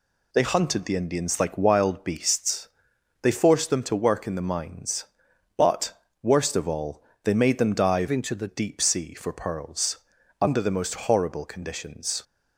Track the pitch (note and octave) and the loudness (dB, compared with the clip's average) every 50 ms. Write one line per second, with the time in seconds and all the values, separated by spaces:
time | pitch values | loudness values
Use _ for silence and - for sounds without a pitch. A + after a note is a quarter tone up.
0 | _ _ _ _ _ _ _ B2+ B2+ - - F3+ F3+ D3 - A2 F#2 - G2 F#2 | _ _ _ _ _ _ _ 0 2 2 2 2 2 2 -2 -4 -2 -2 -2 -2
1 | F2 E2+ F2 F2 F2 E2+ - - F#2 F2+ - - F#2+ G#2 G#2 G2+ G2 F#2+ F2+ - | -2 -4 -4 -4 -4 -4 0 0 0 -2 0 2 4 4 6 6 4 2 0 -2
2 | - F#2 E2 D#2 - - - - - - - - - _ _ _ _ _ _ _ | -6 -6 -6 -4 -2 -2 -2 0 -2 -6 -6 -6 -10 _ _ _ _ _ _ _
3 | _ _ _ _ - B2 A#2+ - - E3 D#3+ D#3 - - C#3 C3 A#2+ - A2+ G2+ | _ _ _ _ 0 0 2 6 6 6 6 6 4 -2 -2 -2 0 -2 -2 2
4 | A2 A#2 G#2+ G#2 - A2 F#2+ F#2 F2+ F#2 F2+ F2 D#2 F2 F2 F2+ F#2+ - - - | 2 2 2 2 -2 -6 -6 -4 -4 -4 -4 -4 -6 -8 -14 -12 -8 -8 -8 -8
5 | - _ _ _ _ _ _ _ _ _ _ - D3 F3 - - - - - _ | -10 _ _ _ _ _ _ _ _ _ _ 4 4 4 4 0 -6 -10 -10 _
6 | _ _ _ _ - A2+ C3+ C#3+ C#3+ - - F#2+ D#2 E2+ D#2+ D2+ D2+ D2 C#2+ _ | _ _ _ _ 2 4 4 4 4 2 -2 -2 -2 0 -4 -4 -4 -8 -10 _
7 | _ _ _ _ _ G#2+ G2+ A2 B2 C3 B2+ - A#2+ G#2+ G2+ G2+ G2 F#2+ F#2 F#2 | _ _ _ _ _ 0 4 4 4 4 4 4 2 0 2 2 2 2 2 2
8 | F#2 B2+ C#3+ C3 B2 - A#2+ G2+ G#2+ G2+ _ - G#2+ G2 - - - - - F#2 | 0 0 -2 -4 -2 -6 -6 -6 -8 -8 _ -6 -6 -6 -4 -2 -2 0 0 -2
9 | D#2+ D#2+ - - - - - - - F#2 E2 D#2 D2 D#2 D#2 - - - - - | -6 -8 -14 -10 -10 -10 -10 -6 -6 -6 -6 -6 -8 -10 -6 -4 -4 -4 -4 -8
10 | _ _ _ _ _ _ _ _ - D3 C3 B2 G2 G2+ F#2+ F#2 F2+ - - - | _ _ _ _ _ _ _ _ 0 2 2 2 0 0 -2 -2 -4 -4 -8 -6
11 | - - A#2 G2+ F2+ D#2+ - D2 D2 - - F#2 E2+ E2 D#2 - - D#2 C#2+ - | 0 2 2 2 2 -2 -4 -8 -12 -10 -12 -10 -10 -10 -10 -10 -12 -14 -16 -10
12 | - - - - - _ _ _ _ _ _ | -8 -6 -6 -6 -10 _ _ _ _ _ _